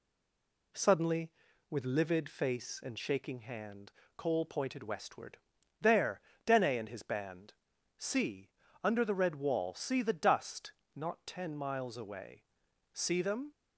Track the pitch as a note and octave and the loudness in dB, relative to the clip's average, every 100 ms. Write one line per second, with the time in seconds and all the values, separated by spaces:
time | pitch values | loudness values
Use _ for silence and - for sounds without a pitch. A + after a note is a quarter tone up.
0 | _ _ _ _ _ _ _ - - F3+ | _ _ _ _ _ _ _ 0 4 4
1 | E3 E3 D#3+ _ _ _ _ D3 B2 C3+ | 4 0 -4 _ _ _ _ -4 0 2
2 | D#3+ E3 D3 - C#3 B2 - - C3 A2 | 2 0 -2 -2 0 0 -6 -10 -8 -8
3 | - C#3 - B2+ A2 A#2 G#2+ G2+ G2+ _ | -2 -2 -2 -10 -8 -8 -8 -12 -16 _
4 | _ - E3 D#3+ D#3+ - C3+ C3+ G#2+ G2+ | _ -8 -2 -2 -2 -2 -4 -6 -8 -8
5 | - - - - _ _ _ _ A3 A3 | -8 -14 -14 -16 _ _ _ _ 4 6
6 | B2+ G2 _ _ - A3+ E3+ B2 A2 A2 | 4 -4 _ _ 4 6 6 2 -2 -8
7 | - G#2+ G2 F2+ G#2 _ _ _ _ _ | -4 -4 -4 -12 -18 _ _ _ _ _
8 | - C4 F3 F#2+ G2 _ _ - F#3+ A#3 | -2 0 0 -4 -16 _ _ -2 0 2
9 | A3 F#3+ F#3 D3 C#3+ A#2 F2+ - - B3+ | 2 2 2 2 2 2 0 -6 -2 0
10 | A3+ E3+ G3+ C#3 - - - _ _ - | 0 4 6 4 2 -14 -16 _ _ -8
11 | D#3 - - - F3+ D3 C#3 C3+ B2 A#2 | -6 -6 -12 -6 -6 -4 -2 -2 -4 -6
12 | G2+ G2 A#1+ B1+ _ _ _ _ _ - | -8 -8 -10 -16 _ _ _ _ _ -6
13 | - F3 F#3 A3 D4 _ _ | 0 0 0 -2 -6 _ _